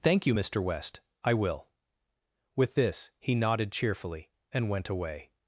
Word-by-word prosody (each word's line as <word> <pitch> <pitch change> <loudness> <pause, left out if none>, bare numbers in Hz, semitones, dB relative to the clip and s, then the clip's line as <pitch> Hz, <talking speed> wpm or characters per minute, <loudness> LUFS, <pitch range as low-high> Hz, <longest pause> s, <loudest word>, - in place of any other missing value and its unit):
"Thank 175 +1 +5
you, 130 - +6
Mister 105 -1 +2
West. 90 -1 -3 0.2
I 120 - +5
will." 105 -4 0 0.9
With - - +3
this - - +2
he 125 - +1
nodded 110 -2 +2
cheerfully 95 -8 -3 0.2
and 120 -4 0
went 95 -3 -2
away. 90 -6 -5
105 Hz, 155 wpm, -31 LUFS, 95-120 Hz, 0.9 s, you